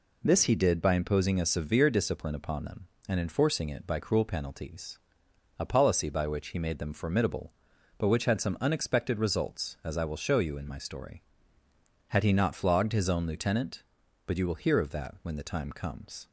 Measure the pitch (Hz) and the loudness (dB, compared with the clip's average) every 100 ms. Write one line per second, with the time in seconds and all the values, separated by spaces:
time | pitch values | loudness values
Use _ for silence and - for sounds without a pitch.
0 | _ _ 110 117 - 101 92 85 95 90 | _ _ 2 4 4 4 4 4 4 2
1 | 90 101 95 95 85 87 76 113 147 110 | 2 2 2 0 0 -2 2 4 4 2
2 | - 87 80 73 - 73 - 98 95 _ | 0 -4 -4 -6 -4 -6 -6 -12 -18 _
3 | - 92 82 - 151 - 78 71 - 78 | -4 -2 0 2 2 2 -4 -6 -4 -4
4 | - 110 110 80 71 - - 85 - - | 0 0 0 -4 -6 -10 -12 -12 -16 -16
5 | _ _ _ _ _ - - 127 139 - | _ _ _ _ _ -10 0 4 4 4
6 | 78 73 76 73 - 87 82 76 76 73 | -2 -2 -2 -4 -4 -4 -2 -2 -6 -6
7 | 82 95 113 - - _ _ _ _ _ | -2 2 0 -2 -10 _ _ _ _ _
8 | 101 117 - 107 104 - 135 156 - 120 | 2 2 2 2 0 0 0 0 0 0
9 | - 107 107 92 - - - - 85 80 | 0 0 0 0 -2 -6 -10 -8 -4 -2
10 | 80 78 - 139 82 71 71 69 - 67 | -2 -4 0 2 2 -2 -8 -10 -10 -10
11 | - - _ _ _ _ _ _ _ _ | -12 -16 _ _ _ _ _ _ _ _
12 | _ 101 101 98 92 - 95 87 107 110 | _ 2 4 4 2 2 2 4 2 0
13 | 92 87 82 78 98 107 - - _ _ | 2 0 0 -2 0 0 -2 -10 _ _
14 | _ _ - 90 90 78 160 139 73 73 | _ _ -4 0 0 0 2 2 2 -4
15 | 67 - 87 76 - 85 71 - 85 53 | -8 -10 -6 -6 -4 -6 -6 -6 -8 -8
16 | - - - | -14 -18 -16